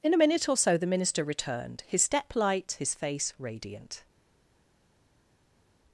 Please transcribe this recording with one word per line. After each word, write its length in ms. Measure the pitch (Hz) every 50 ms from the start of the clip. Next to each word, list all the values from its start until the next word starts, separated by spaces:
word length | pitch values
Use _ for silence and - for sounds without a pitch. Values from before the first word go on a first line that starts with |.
| -
In 120 | 311 349
a 20 |
minute 320 | 330 311 302 330 339 - -
or 80 | 269
so 200 | - - 202 175
the 100 | 165 180
minister 360 | 175 185 185 185 185 - 175 151
returned, 600 | 147 147 - - 147 123 120 123 120 120 - -
his 180 | - - 185
step 360 | - - - 285 - _ -
light, 420 | 233 214 196 190 190 - - - -
his 160 | 143 - -
face 380 | - 160 143 143 143 - - - -
radiant. 640 | 131 120 113 110 - 101 101 104 123 - - - - _ _ _ _ _ _ _ _ _ _ _ _ _ _ _ _ _ _ _ _ _ _ _ _ _ _ _ _ _ _ _ _ _ _ _ _ _